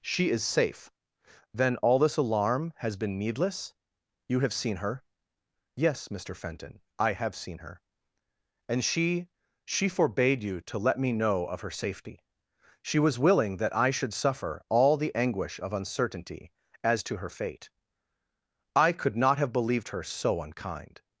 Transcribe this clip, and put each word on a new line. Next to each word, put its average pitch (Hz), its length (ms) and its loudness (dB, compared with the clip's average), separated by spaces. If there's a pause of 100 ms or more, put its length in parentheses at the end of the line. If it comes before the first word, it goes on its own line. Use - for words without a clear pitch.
"She - 280 0
is 113 120 0
safe - 460 0 (640)
then 123 240 2
all 123 220 4
this 147 180 4
alarm 123 600 2
has 110 200 -4
been 101 220 -2
needless? 117 560 -4 (520)
You 127 120 0
have 127 140 0
seen 107 240 -2
her?" 104 260 -6 (720)
"Yes, 143 340 0
Mister 95 240 -8
Fenton, 80 480 -10 (160)
I 110 160 2
have 107 220 -4
seen 82 240 -10
her." - 220 -14 (880)
"And 127 160 0
she 175 460 -2 (340)
she - 260 0
forbade 131 520 2
you 98 200 -4
to - 180 -6
let 104 180 2
me 131 160 0
know 107 320 2
of 87 160 -6
her 101 80 -8
safety? - 500 -8 (640)
She - 160 -2
was 147 220 2
willing 127 380 4
that 107 180 0
I 123 160 4
should 120 240 -4
suffer 90 540 -2
all 135 280 4
the 147 160 -4
anguish 104 460 -2
of 95 120 -6
uncertainty 98 800 -6 (320)
as 117 200 2
to 110 140 -6
her 90 120 -8
fate? - 400 -8 (1040)
I 160 180 6
could 120 220 -2
not 131 220 4
have 135 160 0
believed 120 360 0
her 92 120 -6
so 92 400 -2
unkind." 78 640 -10 (160)